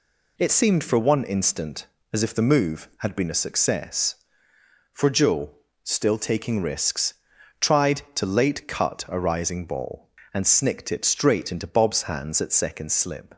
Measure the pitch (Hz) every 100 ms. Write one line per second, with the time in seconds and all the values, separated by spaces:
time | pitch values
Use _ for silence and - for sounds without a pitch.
0 | _ _ _ _ 175 - 220 175 - 117
1 | 117 147 113 98 - - 78 71 - _
2 | _ 107 110 - 117 147 87 78 - _
3 | 107 95 87 80 - - - 95 - -
4 | - - _ _ _ _ _ _ _ -
5 | 143 135 139 78 71 _ _ _ - -
6 | 110 110 - 110 - 110 82 69 - -
7 | - _ _ _ - _ - 151 143 139
8 | - - 98 101 139 143 - - 85 -
9 | - 90 87 85 87 90 85 69 62 -
10 | _ - - 101 95 - 127 - - 143
11 | - - 143 101 - 87 80 117 110 -
12 | - 76 73 78 95 - 78 - 76 -
13 | 92 73 -